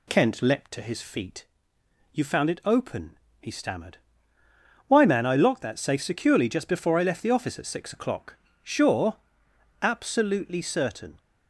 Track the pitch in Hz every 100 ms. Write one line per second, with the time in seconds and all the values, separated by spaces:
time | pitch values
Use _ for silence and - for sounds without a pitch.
0 | _ - 117 - 123 139 _ - 113 117
1 | - - 95 - _ _ _ _ _ _
2 | _ - 143 165 151 170 196 247 - 104
3 | 78 _ _ _ 113 - - 90 90 -
4 | _ _ _ _ _ _ _ _ _ 285
5 | 254 120 123 135 220 254 113 - - 139
6 | - 175 285 269 117 160 - 180 175 165
7 | 180 170 220 247 - - - - - -
8 | - 95 - - _ _ - - 294 117
9 | 202 - _ _ _ _ _ _ 208 233
10 | - - 208 196 - 175 - 175 127 -
11 | 85 - _ _